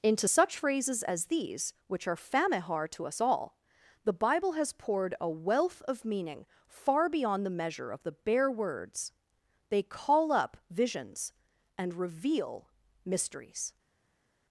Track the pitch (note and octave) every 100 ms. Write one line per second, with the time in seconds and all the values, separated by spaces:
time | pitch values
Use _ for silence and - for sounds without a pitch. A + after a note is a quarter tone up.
0 | A3 G#3+ G#3 - F#4+ - D4 C4+ C4 B3+
1 | - F3 - E4 G#3 G#2 - _ _ F#3
2 | - E3+ - C4 F#4+ A3 E3 D#3+ D#3 -
3 | D3 - C4 - - _ _ _ _ _
4 | - F3+ A3+ D#4+ F#4+ D#4 D4 - - G3
5 | F#3 - E3+ D#3+ E3 B3 F4 - - B3+
6 | A3 G3+ E3 C#3+ - _ _ - - C#4
7 | E4+ D#4 A#3 G3 G3 F3 E3 D#3+ B2 A#2+
8 | - D3 - A#3+ C4+ A3+ G3 B2 F#2 -
9 | - _ _ _ _ _ _ G3+ F#3+ -
10 | - D4+ D#4+ B3+ B2 - _ F3 A#3+ F3
11 | G#2+ - - _ _ _ _ - F3+ F3
12 | F3+ D#3+ C4+ D#4 C3 A#2 _ _ _ _
13 | F#3 F3+ - C#3 A#2 - - _ _ _
14 | _ _ _ _ _